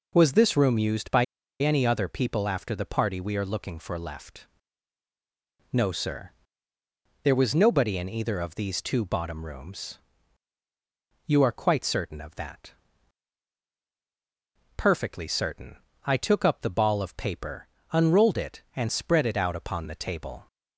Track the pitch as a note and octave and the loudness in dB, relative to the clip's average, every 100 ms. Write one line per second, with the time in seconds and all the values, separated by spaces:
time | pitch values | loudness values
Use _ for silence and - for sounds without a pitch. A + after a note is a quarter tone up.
0 | _ F3 D#3 D#3+ A#3 - C#3 A2+ G#2+ A2 | _ 4 6 6 4 4 4 4 2 0
1 | - B2+ B2 _ _ _ D3 D3+ B2 A2+ | 0 0 0 _ _ _ 2 2 2 2
2 | F#2 - B2 A2 G2+ F#2+ - G2 G2 - | -2 -2 -2 0 -2 -4 -4 -6 -2 0
3 | A2 F#2 F#2+ G#2 G2 G#2 - E2 - F2 | 0 -2 -2 -2 -2 -4 -6 -10 -8 -6
4 | E2 C#2+ - - - _ _ _ _ _ | -6 -10 -14 -20 -20 _ _ _ _ _
5 | _ _ _ _ _ _ _ B2+ G2+ F2+ | _ _ _ _ _ _ _ 0 0 -2
6 | - - F#2+ _ _ _ _ _ _ _ | -6 -8 -12 _ _ _ _ _ _ _
7 | _ _ C#3+ C3 B2 C#3+ A#3 D#3+ A2 F#2+ | _ _ 2 2 2 4 4 4 0 -2
8 | F#2 A2+ A2+ F#2+ E2+ - G2+ - - B2+ | -4 -4 -2 -2 -4 -4 -4 -4 -2 -2
9 | G#2 F2 E2 D#2+ D#2+ C2+ D2 G2 - - | 0 -2 -4 -6 -8 -10 -12 -12 -14 -16
10 | _ _ _ _ _ _ _ _ _ _ | _ _ _ _ _ _ _ _ _ _
11 | _ _ - D3 C3 - - D3 - G#2+ | _ _ 2 4 4 2 0 0 0 -4
12 | E2+ D2+ D2+ - D2+ - - _ _ _ | -4 -10 -12 -10 -12 -12 -20 _ _ _
13 | _ _ _ _ _ _ _ _ _ _ | _ _ _ _ _ _ _ _ _ _
14 | _ _ _ _ _ _ _ - G#3 F3+ | _ _ _ _ _ _ _ 0 2 2
15 | G#2 - D#2+ - F2 - C2 - _ _ | -2 -6 -6 -4 -4 -6 -16 -18 _ _
16 | - C3+ - G#3 F3 - A2+ F2+ G#2+ G#2 | -2 -2 2 2 2 0 -4 2 2 2
17 | G2 - G#2 E2+ D3 B2 - _ _ E3 | -4 -6 -6 -6 -8 -10 -16 _ _ 2
18 | E3 F#3+ A3+ - D2+ - _ - A2+ - | 4 6 4 2 -6 -10 _ -4 -4 -4
19 | - E3 B2 G#2 F2+ E2+ - F2 D#2 D#2 | 2 2 2 0 0 -2 -4 -6 -6 -8
20 | - D#2+ C#2+ B1 - _ _ | -6 -6 -8 -12 -18 _ _